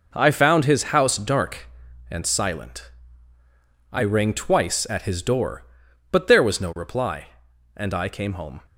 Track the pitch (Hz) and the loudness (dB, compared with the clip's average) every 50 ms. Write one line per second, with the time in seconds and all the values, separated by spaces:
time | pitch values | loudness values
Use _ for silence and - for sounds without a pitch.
0 | _ _ - 139 127 151 143 - 143 147 170 165 131 139 151 120 - - - 151 | _ _ -2 4 4 4 6 6 4 6 6 4 4 4 2 2 2 0 2 2
1 | 139 170 - - 104 113 139 135 90 - - - - - - - - - - - | 2 2 0 -2 -2 0 0 0 0 -2 -6 -14 -16 -18 -20 -20 -20 -20 -20 -20
2 | - - - 85 82 - - - 104 98 82 76 55 60 - - - - - - | -14 -10 -10 -6 -4 -2 -2 0 -2 -2 -4 -6 -10 -14 -16 -18 -18 -18 -20 -20
3 | - - - - - - - _ _ _ _ _ _ _ _ _ _ _ - - | -20 -20 -20 -20 -20 -20 -20 _ _ _ _ _ _ _ _ _ _ _ -4 -2
4 | 107 101 104 107 107 110 107 - - - 185 170 95 87 - - - - 107 95 | 0 2 2 2 2 2 0 -2 0 2 2 2 2 0 -2 -4 -4 -4 -6 -4
5 | - 110 90 87 - - 123 131 104 62 - - - - - - _ _ _ _ | -4 -4 -4 -2 0 0 0 0 0 -4 -6 -12 -16 -20 -20 -20 _ _ _ _
6 | _ _ - 180 180 - 247 214 139 104 92 - 98 85 82 85 85 - - 123 | _ _ 0 0 6 6 6 6 6 2 0 -2 -6 -6 -6 -8 -12 -6 -4 -4
7 | 127 104 78 73 - - - - _ _ _ _ _ _ _ - 104 98 90 87 | -2 -2 -4 -6 -10 -18 -20 -20 _ _ _ _ _ _ _ -8 -6 -4 -2 -2
8 | 90 98 - - 101 101 95 92 80 76 65 76 - _ _ | -4 -4 -4 -6 -6 -6 -6 -6 -10 -12 -12 -16 -20 _ _